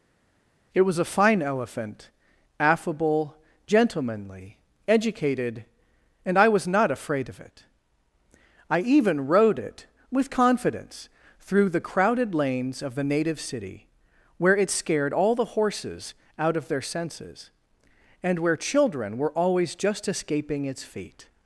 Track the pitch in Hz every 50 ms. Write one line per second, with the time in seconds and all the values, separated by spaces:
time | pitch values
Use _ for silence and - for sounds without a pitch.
0 | _ _ _ _ _ _ _ _ _ _ _ _ _ _ _ 180 190 190 165 170
1 | 165 - - 196 196 220 220 190 147 139 139 131 120 - - 123 113 107 101 -
2 | - _ _ _ _ _ _ _ _ _ _ _ 147 151 165 - - 180 160 147
3 | 165 156 151 156 156 147 - _ _ _ _ _ _ - 196 214 240 226 - 165
4 | 135 117 110 104 101 98 95 92 92 98 - _ _ _ _ _ _ - 214 226
5 | 214 226 - - 160 143 135 120 123 120 113 117 110 _ _ _ _ _ _ _
6 | _ _ _ _ _ 190 180 190 208 226 214 185 - 180 180 208 226 156 131 -
7 | - - 151 135 131 123 104 - - - _ - _ _ _ _ _ _ _ _
8 | _ _ _ _ _ _ _ _ _ _ _ _ _ _ 151 170 185 240 277 302
9 | 226 202 160 143 135 131 165 202 226 226 175 - 107 104 - - - _ _ _
10 | _ _ - 262 269 - - - 247 247 254 233 - 165 113 95 101 - - -
11 | - _ _ _ _ - _ _ - - 185 202 202 196 165 170 - - - 190
12 | 185 214 240 247 247 208 175 151 143 135 127 127 127 131 131 - 139 139 120 143
13 | 139 143 143 151 156 165 156 - - - 135 117 98 95 95 101 _ _ _ _
14 | _ _ _ _ _ _ _ _ 165 185 196 202 196 - - - - - 165 147
15 | 143 143 135 143 185 214 240 240 226 - - 220 214 208 - - - 110 85 87
16 | - - - _ _ _ _ - 156 165 165 165 143 - 160 135 120 - - 170
17 | 170 156 - - - 87 78 - - _ _ _ _ _ _ _ _ _ _ _
18 | _ _ _ _ - 180 185 165 165 170 160 - - - - 285 294 247 165 131
19 | 110 101 107 120 143 156 - 165 175 185 180 180 180 170 - - - 196 208 -
20 | - - 190 - - - 156 151 147 - 151 143 143 135 131 - - - - 104
21 | 90 - _ - - _ _ _ _